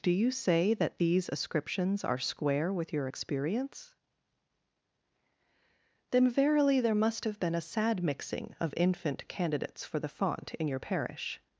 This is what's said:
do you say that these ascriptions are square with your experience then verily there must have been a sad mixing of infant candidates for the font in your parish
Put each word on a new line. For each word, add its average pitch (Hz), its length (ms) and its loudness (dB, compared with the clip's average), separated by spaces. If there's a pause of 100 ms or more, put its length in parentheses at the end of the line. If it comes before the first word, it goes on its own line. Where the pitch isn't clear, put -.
do - 80 2
you 202 220 2
say 185 420 2
that 196 240 0
these 175 320 2
ascriptions 180 720 -2
are 123 140 0
square 147 560 0
with 170 180 -4
your 143 160 -2
experience 160 880 -4 (2250)
then 254 180 6
verily 277 500 4
there 226 160 2
must 220 300 0
have 214 160 -4
been 170 160 0
a 170 60 0
sad 214 420 0
mixing - 560 -4
of 160 180 -2
infant 175 500 0
candidates - 580 -4
for - 140 -6
the 139 80 -4
font - 520 -4
in 160 80 0
your 135 120 -2
parish - 600 -6 (200)